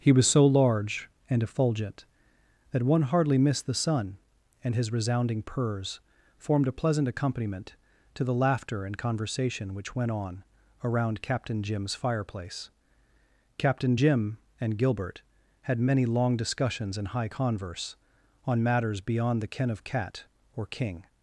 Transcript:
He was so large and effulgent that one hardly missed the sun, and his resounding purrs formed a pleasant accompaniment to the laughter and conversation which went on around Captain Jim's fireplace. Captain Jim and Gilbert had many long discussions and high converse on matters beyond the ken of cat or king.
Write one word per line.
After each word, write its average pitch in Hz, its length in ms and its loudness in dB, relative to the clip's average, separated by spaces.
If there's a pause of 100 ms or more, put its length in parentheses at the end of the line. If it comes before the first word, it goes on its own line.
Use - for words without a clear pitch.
He 143 100 8
was 131 140 8
so 143 220 8
large 120 640 2 (200)
and 120 140 2
effulgent 110 600 -2 (680)
that 127 100 0
one 151 220 4
hardly 147 340 2
missed 135 300 4
the 123 140 -2
sun, 104 360 -2 (460)
and 120 100 -2
his 113 180 -2
resounding 117 520 0
purrs 104 560 -6 (400)
formed 143 280 2
a 131 40 0
pleasant 151 360 0
accompaniment 117 680 -4 (400)
to - 80 -2
the 127 100 0
laughter 120 500 0
and 101 140 -6
conversation 113 760 -4
which 98 200 -10
went 120 140 0
on 95 340 -6 (400)
around 117 380 0
Captain 117 400 -4
Jim's 101 320 -4
fireplace. 104 800 -6 (880)
Captain 131 360 2
Jim 117 440 2 (240)
and 110 160 -2
Gilbert 107 460 -2 (400)
had 123 160 -2
many 131 260 4
long 120 320 2
discussions 107 640 -4
and 101 100 -6
high 117 200 -4
converse 104 680 -4 (520)
on 117 180 2
matters 117 360 0
beyond 117 440 -2
the 101 40 -8
ken 127 220 -4
of 107 140 -8
cat - 400 -6 (320)
or 107 100 -6
king. 92 380 -6 (180)